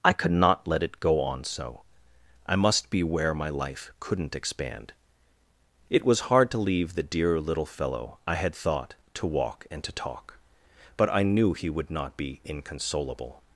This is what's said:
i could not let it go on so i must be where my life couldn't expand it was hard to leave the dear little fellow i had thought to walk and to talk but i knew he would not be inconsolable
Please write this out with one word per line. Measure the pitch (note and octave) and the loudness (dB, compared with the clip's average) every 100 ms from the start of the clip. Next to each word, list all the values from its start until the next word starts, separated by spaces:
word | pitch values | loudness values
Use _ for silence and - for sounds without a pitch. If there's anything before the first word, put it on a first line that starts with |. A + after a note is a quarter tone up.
i | F#2 | 4
could | F2+ F#2 | 4 2
not | F2 F2+ F#2 E2+ | 6 6 4 0
let | D#2+ | -2
it | E2 - | -2 0
go | - D#2 | 2 2
on | C2+ C2 | 0 -6
so | - - B1+ B1 _ _ _ _ _ _ - | -8 -8 -10 -12 _ _ _ _ _ _ -2
i | |
must | F#2+ G#2 - - | 4 4 2 0
be | F#2+ | 0
where | E2+ E2 D#2 | 2 2 0
my | D#2 D2+ | 0 -4
life | C#2+ C#2 C2+ - - | -4 -6 -8 -16 -16
couldn't | - F#2 D2+ | -6 -4 -4
expand | C#2 - - B1+ A1 - - _ _ _ _ _ _ _ _ _ | -6 -8 -6 -8 -8 -14 -20 _ _ _ _ _ _ _ _ _
it | - | 2
was | B2 A#2 | 4 2
hard | - B2+ B2 | 4 4 4
to | A2+ | 2
leave | G2 F2+ E2 | 0 0 0
the | F2+ | -4
dear | D#2 E2 E2+ E2 | -2 0 2 2
little | D#2 D#2+ | 0 -2
fellow | D2+ - C#2 A#1+ A#1 - | -4 -4 -4 -4 -8 -10
i | - | -6
had | D#2+ F2+ | -2 -2
thought | - E2+ D2 B1+ - _ | -2 -2 -2 -4 -18 _
to | - F#2 | -6 -2
walk | D2 A#1+ - - | 0 -2 -6 -12
and | - | -10
to | - | -10
talk | - C2+ B1 - - _ _ _ _ - - | -8 -8 -10 -16 -20 _ _ _ _ -20 2
but | G#2+ | 4
i | G2 | 4
knew | G2 G#2 G#2+ | 4 4 4
he | - E2 | 2 -2
would | D#2 D2+ | -4 -4
not | D#2 C#2+ - | -6 -6 -6
be | C#2 C2+ | -8 -8
inconsolable | - D2 - D2 - D2+ C2+ B1 B1 - _ | -10 -10 -10 -8 -4 -4 -4 -8 -12 -14 _